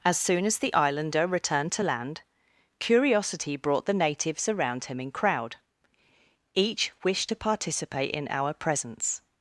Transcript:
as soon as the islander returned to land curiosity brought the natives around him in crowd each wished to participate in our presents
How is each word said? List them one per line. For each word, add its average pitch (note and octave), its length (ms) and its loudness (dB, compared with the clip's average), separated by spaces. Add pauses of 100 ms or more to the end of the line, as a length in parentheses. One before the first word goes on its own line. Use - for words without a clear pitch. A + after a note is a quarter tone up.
as F3 140 2
soon F#3 280 2
as G#3+ 120 2
the - 160 -2
islander D#3 540 2
returned E3+ 460 0
to G#3+ 100 -2
land C#3 400 -2 (560)
curiosity G#3 760 2
brought C#3+ 280 0
the G3+ 80 0
natives D#3+ 540 0
around C3+ 380 -2
him B2+ 160 -6
in C3+ 100 -6
crowd C3+ 460 0 (1000)
each G3+ 360 0 (120)
wished F#3+ 260 0
to A3 80 -2
participate D#3+ 760 -2
in C#3+ 180 -4
our C#3 240 -2
presents - 680 -2 (180)